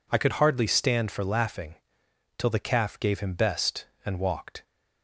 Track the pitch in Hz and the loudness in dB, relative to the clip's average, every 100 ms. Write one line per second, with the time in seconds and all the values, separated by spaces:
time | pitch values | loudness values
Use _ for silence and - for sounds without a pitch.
0 | _ 120 135 - 151 127 110 - 131 120 | _ 2 2 4 4 4 2 2 2 0
1 | 110 - 98 110 110 - 78 - _ _ | 0 -2 -2 0 -2 -4 -12 -14 _ _
2 | _ _ _ - 120 107 - 123 104 - | _ _ _ -4 0 0 0 0 0 -2
3 | 104 101 98 87 107 87 - - - _ | -2 0 -4 0 0 0 -6 -6 -18 _
4 | - 92 92 85 - - _ _ _ _ | -6 -2 -2 -4 -10 -18 _ _ _ _